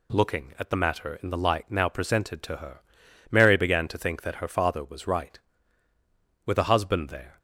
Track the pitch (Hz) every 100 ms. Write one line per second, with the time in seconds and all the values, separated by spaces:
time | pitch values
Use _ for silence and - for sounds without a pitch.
0 | _ 98 104 82 67 - 98 95 85 -
1 | 76 78 90 87 90 80 - 98 90 -
2 | 90 113 101 82 - 80 73 - _ _
3 | - - - 107 110 98 90 85 82 90
4 | 90 80 85 - 85 - 90 80 71 80
5 | - 87 - - _ _ _ _ _ _
6 | _ _ _ _ - 101 90 113 98 90
7 | 73 71 - -